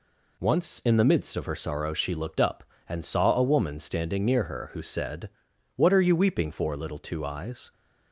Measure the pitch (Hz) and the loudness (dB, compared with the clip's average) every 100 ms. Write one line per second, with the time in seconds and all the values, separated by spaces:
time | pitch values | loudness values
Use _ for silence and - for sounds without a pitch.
0 | _ _ _ _ 95 156 - - 120 113 | _ _ _ _ 0 2 0 0 2 4
1 | 117 170 - 90 78 - - 73 78 78 | 6 4 2 -4 -4 -4 -4 -2 -2 -2
2 | - 80 78 - 101 - - _ - 85 | -2 -4 -4 0 0 -2 -18 _ -8 -4
3 | - 92 98 110 127 143 82 73 - 85 | -2 2 2 2 2 2 0 -4 -4 -2
4 | 82 98 104 127 82 65 57 85 - - | -2 0 0 0 -2 -6 -8 -8 -4 -4
5 | 65 78 - _ _ _ _ - 165 190 | -4 -8 -12 _ _ _ _ 2 4 6
6 | 180 170 196 - 80 - 78 73 78 76 | 4 4 4 2 -4 -2 -2 -2 -6 -8
7 | - 80 73 73 98 123 - _ _ _ | -6 -6 -4 -6 -8 -10 -14 _ _ _
8 | _ | _